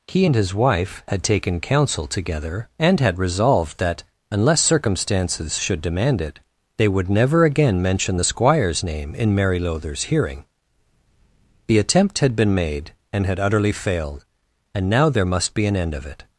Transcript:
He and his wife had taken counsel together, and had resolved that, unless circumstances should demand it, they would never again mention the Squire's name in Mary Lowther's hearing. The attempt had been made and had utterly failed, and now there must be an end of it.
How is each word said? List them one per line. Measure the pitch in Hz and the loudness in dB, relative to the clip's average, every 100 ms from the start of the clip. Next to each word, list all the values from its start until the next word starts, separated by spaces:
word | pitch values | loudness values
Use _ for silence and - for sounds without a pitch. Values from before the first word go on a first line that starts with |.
| - | -4
He | 180 | 0
and | 180 | 2
his | 117 95 | 2 0
wife | 98 131 87 90 - - | 0 0 0 -2 -8 -6
had | 101 | -4
taken | - 101 - 87 | 0 0 0 -6
counsel | - 139 147 - 73 | 0 0 2 -2 -6
together, | - 90 78 78 95 117 - | -6 -6 -6 -6 -8 -10 -2
and | 160 190 | 2 4
had | 120 90 | 2 2
resolved | 92 92 117 110 80 - | -2 2 4 4 0 -4
that, | 90 85 - _ _ | -4 -4 -12 _ _
unless | 104 117 165 | 0 2 2
circumstances | - 160 117 92 - 95 87 - 80 - | 2 2 0 -2 -2 -2 -2 -6 -8 -6
should | - 90 | -4 -4
demand | 87 85 127 117 | -2 -2 0 0
it, | 78 - _ _ _ - | -4 -10 _ _ _ 0
they | 107 | 0
would | 95 92 | 2 2
never | 101 131 165 | 2 4 4
again | 165 139 143 92 | 4 4 2 2
mention | 92 95 - 90 | 0 0 0 0
the | |
Squire's | 87 - 120 160 95 80 | -2 2 2 2 0 -2
name | 87 78 73 | -4 -6 -8
in | - 113 | -2 0
Mary | 101 98 90 | 2 2 0
Lowther's | 87 80 80 73 | -2 -4 -8 -8
hearing. | - 156 90 67 - _ _ _ _ _ _ _ _ _ _ _ - | -2 -2 -2 -6 -16 _ _ _ _ _ _ _ _ _ _ _ 0
The | 107 | 2
attempt | 101 175 196 - | 4 2 2 2
had | 139 | 0
been | 110 107 | 2 2
made | 95 82 73 78 - _ | 2 0 -4 -10 -20 _
and | 101 | -4
had | 98 95 | -2 0
utterly | 101 107 104 | 0 2 2
failed, | 98 104 85 73 71 _ _ _ _ _ | -2 -2 -2 -4 -10 _ _ _ _ _
and | 104 92 | -4 0
now | 117 156 | 2 2
there | 117 | 2
must | 92 90 - | 0 0 -2
be | - | -2
an | 104 98 | 0 0
end | 85 | -2
of | 73 | -6
it. | 71 - - | -10 -16 -20